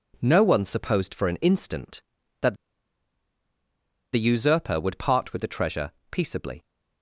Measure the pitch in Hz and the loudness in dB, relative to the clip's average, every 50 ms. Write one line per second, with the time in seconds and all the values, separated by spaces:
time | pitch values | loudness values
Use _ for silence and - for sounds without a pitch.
0 | _ _ - _ 123 120 151 185 220 196 139 104 98 - - 113 - - 110 98 | _ _ -10 _ 0 4 4 4 6 4 4 2 2 -2 -4 -6 -2 0 0 0
1 | 95 - - - 101 90 87 - - 175 190 - - - 85 71 60 - - - | 0 -2 -4 -2 -2 -2 -2 2 2 2 2 2 0 -6 -6 -8 -8 -10 -14 -14
2 | _ _ _ _ _ _ _ _ - 123 196 - _ _ _ _ _ _ _ _ | _ _ _ _ _ _ _ _ -2 -2 -2 -2 _ _ _ _ _ _ _ _
3 | _ _ _ _ _ _ _ _ _ _ _ _ _ _ _ _ _ _ _ _ | _ _ _ _ _ _ _ _ _ _ _ _ _ _ _ _ _ _ _ _
4 | _ _ - 117 110 117 120 117 117 147 156 165 - - 87 80 78 95 90 _ | _ _ -2 2 4 4 2 4 4 2 2 2 0 -2 -2 0 0 -2 -4 _
5 | - - 127 127 - - - 92 - - - - 90 80 - 80 73 76 _ _ | 0 0 0 0 0 -4 -8 -6 -6 -6 -4 -4 -2 -2 -2 -4 -6 -6 _ _
6 | _ _ - - 170 - - 80 - 69 64 - _ _ _ _ _ _ _ _ | _ _ -4 -4 -4 -4 -4 -8 -8 -8 -12 -12 _ _ _ _ _ _ _ _